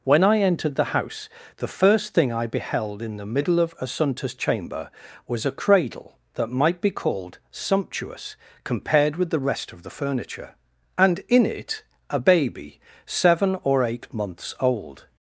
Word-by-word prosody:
When 145 +6 +6
I 215 +2 +6
entered 175 -7 +1
the - - 0
house, 430 0 -3 0.3
the - - -4
first 210 +2 +3
thing 135 -9 +3
I 115 0 -2
beheld 110 -1 -4
in 110 -2 -6
the 100 - -9
middle 145 - +1
of 165 -1 0
Assunta's 130 +1 -2
chamber - - -3 0.4
was 120 -2 -3
a 140 - +1
cradle 175 - +1 0.2
that - - -2
might 150 +9 +1
be 205 - +3
called 90 - -4
sumptuous 195 -1 -3 0.3
compared 150 0 +2
with 180 0 -1
the 160 - +1
rest 135 -1 -2
of 85 - -18
the - - -11
furniture, 140 -3 -5 0.4
and 185 -1 +5
in 245 0 +6
it 440 -1 -5 0.3
a - - 0
baby 145 - +2 0.3
seven 190 +2 +3
or 135 -1 +3
eight 120 +3 -5
months 100 -6 -5
old. 110 - -2
145 Hz, 160 wpm, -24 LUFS, 115-185 Hz, 0.4 s, When